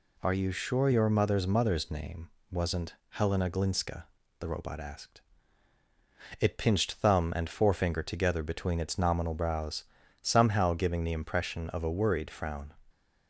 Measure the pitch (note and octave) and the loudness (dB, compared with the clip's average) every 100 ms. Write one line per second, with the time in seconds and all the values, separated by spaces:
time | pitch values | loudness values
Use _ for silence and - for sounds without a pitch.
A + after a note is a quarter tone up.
0 | _ _ F#2+ F#2+ F#2+ F#2 - B2+ C#3 A#2+ | _ _ 0 0 0 -2 -2 0 4 4
1 | A2 G#2+ G#2 G2+ F#2 G#2+ A#2 E2 - D2+ | 4 4 4 2 2 2 2 0 -2 -8
2 | D2+ D#2+ D#2+ _ _ F2+ E2+ F2+ E2+ - | -8 -10 -14 _ _ -2 -2 -2 -6 -10
3 | _ - G#2 G2 F2+ F2+ G2 F#2 - - | _ -2 0 2 0 0 0 -2 -6 -10
4 | - _ _ _ E2 E2 - D2 D2 C#2+ | -14 _ _ _ -6 -6 -6 -8 -8 -12
5 | - - _ _ _ _ _ _ _ _ | -18 -20 _ _ _ _ _ _ _ _
6 | _ _ - - G#2+ - A#2 G2+ - - | _ _ -18 -2 -2 0 0 2 0 0
7 | G#2+ F#2 E2 E2+ E2+ - G#2+ F#2 F2+ E2 | 4 4 2 -2 -4 2 2 2 0 0
8 | D#2 F2 F#2 E2 D#2 E2 F#2 E2+ D#2+ - | -4 0 0 0 -4 -4 -2 -2 -2 0
9 | F2 E2+ E2+ D#2+ E2 D#2+ D#2 - - _ | 2 2 -2 -2 -2 -2 -4 -10 -14 _
10 | _ _ - A#2 A#2 G#2 F2+ E2 F2+ E2+ | _ _ 2 6 6 4 2 2 0 0
11 | E2 D#2+ D#2 F2+ - - E2 E2+ E2 F2 | -2 -4 -2 -4 -4 -6 -6 -4 -2 0
12 | A2 E2 - - D#2+ D2 D2 - - _ | 0 0 -4 -8 -6 -6 -10 -18 -20 _
13 | _ _ | _ _